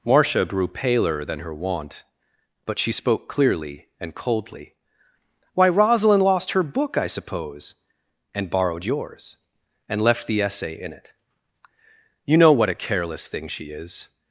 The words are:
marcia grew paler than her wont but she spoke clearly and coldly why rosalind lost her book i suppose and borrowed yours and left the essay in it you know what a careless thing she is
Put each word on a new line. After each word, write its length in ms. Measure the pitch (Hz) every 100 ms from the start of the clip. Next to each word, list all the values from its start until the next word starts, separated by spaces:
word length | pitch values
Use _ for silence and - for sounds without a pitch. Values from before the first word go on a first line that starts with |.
marcia 420 | 117 139 139 107
grew 220 | 92 98 90
paler 560 | - 131 123 90 76
than 160 | 73 76
her 140 | 80
wont 520 | 78 92 87 73 - _ _ _ _ _ _
but 140 | - 107
she 120 | -
spoke 380 | - - 113 -
clearly 580 | - 135 87 76 71 _ _
and 160 | 85
coldly 580 | - - 110 104 - 73 _ _ _ _ _ _ _ _
why 160 | - 185
rosalind 540 | 175 214 233 214 202
lost 280 | 190 185 -
her 120 | 190
book 340 | 156 240 285 147
i 80 |
suppose 720 | 90 - - 90 78 73 - - _ _ _ _ _
and 160 | 101 95
borrowed 340 | 95 92 85
yours 540 | 92 143 95 - - - _ _ _ _ _
and 140 | 107
left 240 | 110 120
the 160 | - 104
essay 380 | 101 - 82 80
in 120 | 87
it 220 | 76 - _ _ _ _ _ _ _ _ _ _ _
you 100 | -
know 160 | 165 165
what 180 | 131 104
a 140 | 87
careless 440 | - 98 85 80 -
thing 200 | 80 80
she 240 | - 76
is 360 | 76 85 - - _ _